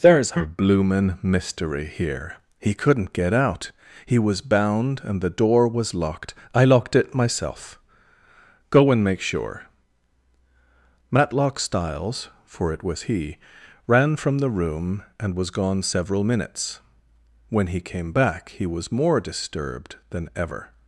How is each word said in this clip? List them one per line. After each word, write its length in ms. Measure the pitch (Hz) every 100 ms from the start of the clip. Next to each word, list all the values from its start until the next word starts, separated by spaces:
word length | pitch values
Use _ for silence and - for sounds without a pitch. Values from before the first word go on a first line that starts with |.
"There's 340 | 175 160 117
a 120 | 87 80
bloomin' 720 | 82 98 98 95 95 98 87
mystery 640 | 95 92 - - 80 71
here. 520 | 78 - 82 65 78 - _ _
He 140 | 107
couldn't 400 | 101 147 131 90
get 220 | - 90
out! 360 | 117 135 85 - _ - - -
He 100 | 120
was 240 | 107 95
bound 580 | - 104 104 107 131 135
and 180 | - 98
the 80 | 90
door 380 | - 110 120 120
was 260 | 117 110
locked 400 | 90 80 - - - -
I 100 | 117
locked 300 | 131 127 -
it 180 | 127 -
myself." 640 | 131 120 - 73 - - - _ _ _ _ _ _ - _ _
"Go 180 | 143 139
and 140 | 120
make 180 | 98 95
sure." 460 | - 73 55 - - _ _ _ _ _ _ _ _ _ _ _ _ _ _
Matlock 480 | 123 143 123 139 -
Styles, 680 | - 98 82 76 95 127 - _
for 280 | _ - 85
it 80 | 78
was 220 | 92 78
he, 340 | - 104 76 - - - - -
ran 300 | - 120 147
from 240 | 151 147 139
the 100 | 135
room 540 | 101 85 78 90 98 - -
and 160 | 101
was 160 | 90 90
gone 320 | - 95 95
several 400 | - 92 87 98
minutes. 560 | 101 117 80 - - - _ _ _ _ _ _ _
When 180 | 110 90
he 140 | 90
came 320 | - 90 85
back 380 | 104 127 85 -
he 160 | - 92
was 260 | 82 -
more 260 | 113 165 139
disturbed 760 | 90 - - 82 69 62 - - _
than 180 | 90 82 -
ever. 340 | 85 62 - _